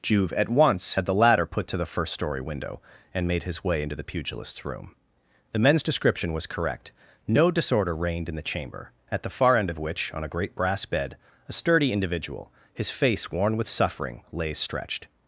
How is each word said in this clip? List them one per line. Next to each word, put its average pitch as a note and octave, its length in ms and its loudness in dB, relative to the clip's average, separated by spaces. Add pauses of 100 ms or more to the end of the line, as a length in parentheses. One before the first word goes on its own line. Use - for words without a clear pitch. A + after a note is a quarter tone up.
Juve G2 320 2
at G#2 160 0
once B2 460 4
had F#2 120 0
the F#2+ 100 0
ladder G#2+ 300 6
put - 220 -4
to - 100 -4
the E2+ 80 0
first - 280 -4
story D2 280 -4
window C#2+ 380 -6 (340)
and F2+ 140 0
made F2 160 0
his F2 200 -4
way E2+ 180 2
into D2+ 140 -4
the D2 80 -8
pugilist's - 600 -8
room. A#1+ 320 -8 (560)
The A2 80 0
men's C#3+ 240 6
description - 480 0
was D#2+ 160 -2
correct. - 440 -4 (360)
No D3+ 240 4
disorder G#2+ 440 0
reigned E2+ 340 -2
in D#2 60 -6
the D#2 60 -6
chamber, - 500 -8 (200)
at G2+ 120 -4
the F#2+ 60 -6
far B2+ 280 4
end G2 120 2
of D#2+ 100 -4
which, D#2 340 -4
on D#2+ 100 -4
a D2+ 60 -6
great F2 260 -4
brass F#2 300 0
bed, C#2+ 320 -4 (300)
a - 60 -6
sturdy D#3 380 4
individual, E2+ 600 -2 (220)
his - 180 -2
face - 400 0
worn G#2 260 2
with A2+ 100 -2
suffering, C#2 640 -2
lay D#2+ 220 -2
stretched. - 560 -6 (180)